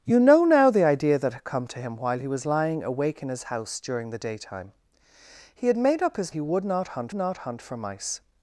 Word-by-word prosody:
You 240 +1 +4
know 290 +7 +9
now 280 -5 +8
the 205 -6 +4
idea 145 -1 +3
that 135 -4 -2
had 135 - -15
come 125 -2 -5
to 120 - -12
him 120 -2 -8
while 125 +2 -3
he 135 +2 -8
was 135 -2 -5
lying 155 +1 0
awake 145 +4 -3
in 135 - -7
his 125 -1 -7
house 110 -5 -6
during 120 -3 -6
the 115 - -8
daytime. 100 -4 -10 0.8
He 245 - -5
had 245 -1 +4
made 275 +7 +2
up 345 -8 0
his 190 -6 -5
he 155 - -6
would 180 +7 -2
not 185 -2 -2
hunt 120 -2 -9
not 185 -1 -3
hunt 120 -2 -10
for 125 - -11
mice. 100 - -7
145 Hz, 240 wpm, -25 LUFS, 120-190 Hz, 0.8 s, know